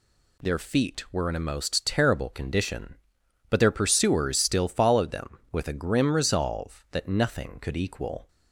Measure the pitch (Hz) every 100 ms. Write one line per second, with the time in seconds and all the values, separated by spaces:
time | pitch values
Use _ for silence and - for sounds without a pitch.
0 | _ _ _ _ 95 85 - 147 113 -
1 | - 92 85 82 80 73 - - - -
2 | 147 80 64 - 67 98 - 58 - -
3 | _ _ _ _ _ 110 110 - 101 -
4 | 220 98 67 65 - 92 90 - 113 120
5 | 87 - - - _ 85 76 71 85 117
6 | 143 156 143 87 65 55 - - _ 82
7 | - 98 117 - - - - 78 95 -
8 | 65 - - _ _